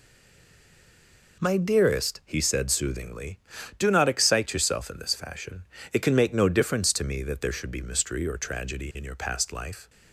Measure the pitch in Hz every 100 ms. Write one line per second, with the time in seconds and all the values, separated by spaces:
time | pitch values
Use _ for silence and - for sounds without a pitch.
0 | _ _ _ _ _ - _ - - _
1 | _ - _ _ 180 190 180 220 170 65
2 | - - - 78 - 67 65 - 69 62
3 | 58 58 69 98 _ - - - 208 185
4 | 143 131 - 113 107 92 - 58 - -
5 | - - - - - 92 - - - 117
6 | - 131 120 113 95 90 - - 95 -
7 | 67 67 65 69 64 - 65 62 62 62
8 | - 62 80 60 - 62 64 65 71 69
9 | 69 64 - 62 - 60 65 - - _
10 | _